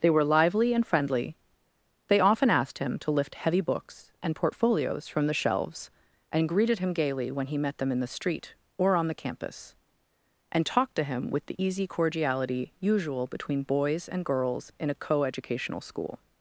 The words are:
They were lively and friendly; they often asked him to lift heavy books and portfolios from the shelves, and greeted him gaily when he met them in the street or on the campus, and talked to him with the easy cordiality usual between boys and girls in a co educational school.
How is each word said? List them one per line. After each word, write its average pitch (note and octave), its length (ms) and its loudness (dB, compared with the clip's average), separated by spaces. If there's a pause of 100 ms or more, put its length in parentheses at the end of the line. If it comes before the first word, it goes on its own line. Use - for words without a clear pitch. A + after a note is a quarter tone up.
They E3+ 80 6
were D#3 160 4
lively F3 480 4
and A#3 100 2
friendly; C#3 520 0 (720)
they G3+ 120 4
often G#3+ 300 4
asked C3+ 300 2
him C#3+ 180 -2
to - 140 -2
lift C#3+ 240 0
heavy E3+ 260 2
books - 580 -6
and D#3 160 -2
portfolios E3+ 720 0
from D3 200 0
the D3+ 60 -2
shelves, - 580 -2 (400)
and D#3+ 180 2
greeted G#3+ 300 2
him F3+ 120 0
gaily C#3 400 -2
when C3+ 140 -2
he C#3+ 180 -2
met C#3+ 140 -4
them C3+ 140 0
in B2+ 80 0
the B2 80 -2
street - 480 -6 (240)
or F#3+ 160 4
on E3 140 2
the D#3+ 120 -6
campus, - 540 -8 (760)
and E3+ 140 2
talked - 300 0
to D#3 80 0
him C3+ 280 -2
with - 180 -2
the - 100 -8
easy F#3+ 300 -2
cordiality C3+ 920 -2
usual E3 460 0
between C#3 380 -4
boys C#3+ 440 0
and F#3 160 -4
girls B2+ 560 -2
in D3 120 -2
a C#3+ 40 -2
co D3 300 0
educational A#2+ 560 -4
school. - 380 -8 (220)